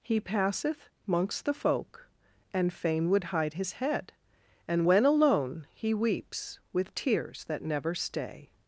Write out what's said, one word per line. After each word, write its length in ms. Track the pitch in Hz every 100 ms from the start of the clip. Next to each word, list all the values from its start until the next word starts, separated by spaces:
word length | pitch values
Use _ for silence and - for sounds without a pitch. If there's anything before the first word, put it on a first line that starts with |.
He 180 | - 220
passeth 680 | 208 208 196 196 294 311 - _ -
'mongst 380 | 175 185 -
the 80 | -
folk 540 | 285 170 131 - - - _ _ _ _
and 200 | 185 180
fain 360 | - 165 160 165
would 160 | 196
hide 280 | 180 175 156
his 200 | 160 190
head; 400 | - 269 269 185 _ _ _ _ _ -
And 200 | 170
when 200 | 170 190
alone, 640 | 269 302 302 180 127 160 143
he 200 | - 220
weeps 680 | 214 226 180 - - - - _
with 220 | 180 180
tears 500 | - 269 196 123 -
that 180 | - 151
never 320 | 156 151 156
stay. 540 | 170 - 160 120 139 143 _